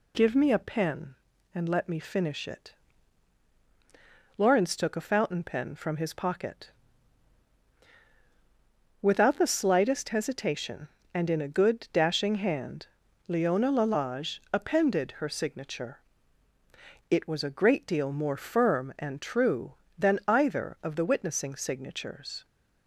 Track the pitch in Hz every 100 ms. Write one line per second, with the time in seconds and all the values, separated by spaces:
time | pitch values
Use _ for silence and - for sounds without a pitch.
0 | _ - 226 254 294 214 - 233 175 135
1 | 139 - _ _ _ 180 170 175 - 160
2 | - 202 165 139 - - - _ _ _
3 | _ _ _ _ _ _ _ _ _ -
4 | _ - _ - 208 233 175 - 165 165
5 | - 208 220 175 165 135 127 147 165 151
6 | 160 - 185 185 101 - - _ _ _
7 | _ _ _ _ _ _ _ _ _ -
8 | _ _ _ _ _ _ _ _ _ _
9 | 196 196 220 - 349 - 196 180 208 269
10 | - 220 214 254 190 147 - 110 151 _
11 | _ 180 170 160 143 143 202 233 - 175
12 | 160 - 202 208 196 147 123 143 - _
13 | _ _ - 170 170 185 254 269 220 208
14 | 131 127 160 - _ - - 320 311 175
15 | 127 - 151 - 151 - 135 - 120 143
16 | _ _ _ _ _ _ _ - - -
17 | _ 170 - 156 143 139 208 277 - 160
18 | 139 143 151 139 - 233 240 135 131 -
19 | 147 139 - 233 254 127 143 - _ -
20 | 196 202 - 233 285 156 - - 165 151
21 | 170 269 160 - 139 131 - 131 131 -
22 | 120 - - - _ _ _ _